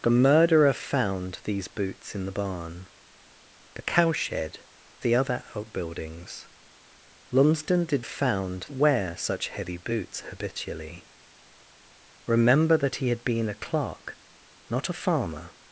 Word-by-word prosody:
"The - - +3
murderer 145 +4 +7
found 95 -11 -2
these 100 -3 -3
boots 100 0 -6
in 95 -2 -4
the 95 - -5
barn, 95 -3 -6 0.9
the - - -10
cowshed, 165 - +1 0.4
the 120 - +3
other 125 0 +1
outbuildings. 85 -6 -8 0.8
Lumsden 155 +6 +4
did 140 -8 -1
found 95 -8 -2
wear 130 - +2
such - - -2
heavy 90 -3 -6
boots 115 +5 -4
habitually 80 +1 -8 1.2
remember 125 +8 +6
that 140 -3 -1
he 130 - -2
had 120 -1 -2
been 115 -3 0
a 105 - -5
clerk, 105 - -5 0.5
not - - -2
a - - -1
farmer. - - -2
115 Hz, 120 wpm, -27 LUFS, 95-140 Hz, 1.2 s, murderer